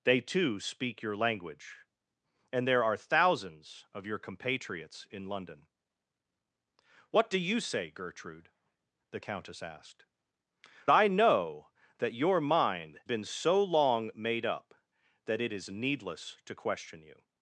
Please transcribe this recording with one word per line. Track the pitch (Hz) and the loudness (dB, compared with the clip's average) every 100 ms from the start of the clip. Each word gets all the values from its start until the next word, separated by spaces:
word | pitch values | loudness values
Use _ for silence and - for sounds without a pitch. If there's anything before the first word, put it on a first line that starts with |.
They | - 123 | 4 2
too | - 185 160 101 | 2 0 0 -2
speak | - - 127 107 | -8 -6 -6 -6
your | 110 | -6
language, | 101 117 107 85 71 - - _ _ _ _ _ _ _ | 0 0 0 -8 -14 -18 -20 _ _ _ _ _ _ _
and | 127 127 | -2 2
there | 127 | 4
are | 110 104 | 4 0
thousands | - 156 180 151 95 78 76 - - | 2 4 6 4 -4 -14 -20 -20 -14
of | 107 98 | -12 -8
your | 104 | -8
compatriots | - 92 123 131 - 87 78 - - | -8 -8 -4 -4 -6 -10 -10 -18 -14
in | 98 95 | -12 -8
London." | 101 87 76 _ _ _ _ _ _ _ _ _ _ _ _ _ _ _ | -8 -8 -16 _ _ _ _ _ _ _ _ _ _ _ _ _ _ _
"What | 202 220 | 2 4
do | 190 | 0
you | 175 226 | 0 -2
say, | - 113 82 | 0 -4 -4
Gertrude?" | 80 90 - 85 80 - _ _ _ _ _ _ | -10 -12 -12 -16 -16 -20 _ _ _ _ _ _
the | 104 | -10
countess | - 98 - 85 | -6 -8 -8 -12
asked. | 85 76 - - - _ _ _ _ _ - - - | -12 -14 -20 -20 -20 _ _ _ _ _ -20 -4 6
"I | 160 214 | 6 6
know | 185 226 117 82 76 - _ _ _ | 6 6 6 2 -8 -18 _ _ _
that | 117 | -4
your | 117 160 185 | 0 2 2
mind | 143 160 123 90 78 73 | 4 4 2 0 -8 -16
been | - 117 | -6 -4
so | 101 - 156 190 | -4 -2 2 2
long | 202 160 139 117 110 | 4 4 4 2 -2
made | 110 113 117 | -6 -4 -2
up | 110 82 _ _ _ _ _ _ | -2 -4 _ _ _ _ _ _
that | - 110 | -4 -2
it | 120 | -2
is | 104 87 | -4 -8
needless | 98 131 139 98 80 - - | -6 -4 -4 -6 -10 -12 -18
to | - | -16
question | - 110 98 - 82 | -8 -6 -6 -8 -18
you." | 78 69 _ _ | -20 -20 _ _